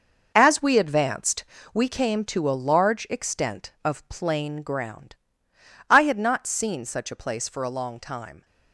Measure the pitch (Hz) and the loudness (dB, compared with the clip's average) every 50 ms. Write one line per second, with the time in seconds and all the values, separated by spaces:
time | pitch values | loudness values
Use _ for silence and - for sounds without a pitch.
0 | _ _ _ _ _ _ _ 214 247 302 311 - - 277 262 220 185 151 143 151 | _ _ _ _ _ _ _ 8 8 8 6 4 0 4 4 4 2 4 2 0
1 | 143 131 - - - - - - - _ - - - - _ 208 247 254 - - | 2 0 -4 -4 -4 -4 -4 -4 -8 _ -20 -20 -20 -6 _ 0 0 0 0 -2
2 | 262 226 214 214 208 - - 190 151 143 135 131 127 139 151 170 190 208 233 214 | 0 0 0 -2 -4 -4 -4 0 0 0 0 0 2 4 4 6 4 4 0 -2
3 | - - 226 240 - - - - 151 117 101 92 - - _ _ _ 156 143 - | -6 -10 -8 -8 -6 -8 -4 -2 -4 -4 -4 -8 -14 -20 _ _ _ -4 -4 -4
4 | _ _ - - 180 170 156 151 147 147 147 151 151 - 139 135 120 110 107 - | _ _ -12 -6 -4 -2 -2 -2 -4 -6 -8 -8 -6 -6 -6 -6 -6 -8 -10 -16
5 | - 117 - _ _ _ _ _ _ _ _ _ _ - - - - _ 262 277 | -20 -20 -20 _ _ _ _ _ _ _ _ _ _ -20 -20 -20 0 _ 6 6
6 | 302 294 247 202 214 233 262 - - - - - 226 220 185 135 117 - - 127 | 6 6 0 0 0 0 0 -2 -4 -6 -6 -4 -4 -4 -6 -6 -8 -6 -8 -8
7 | - - - - - 135 113 113 - - - 139 131 123 127 131 127 123 117 117 | -8 -8 -14 -8 -8 -6 -6 -6 -8 -8 -8 -6 -6 -6 -6 -6 -8 -8 -10 -14
8 | - - 139 120 113 95 71 90 _ _ _ _ _ _ | -12 -10 -10 -10 -10 -14 -18 -20 _ _ _ _ _ _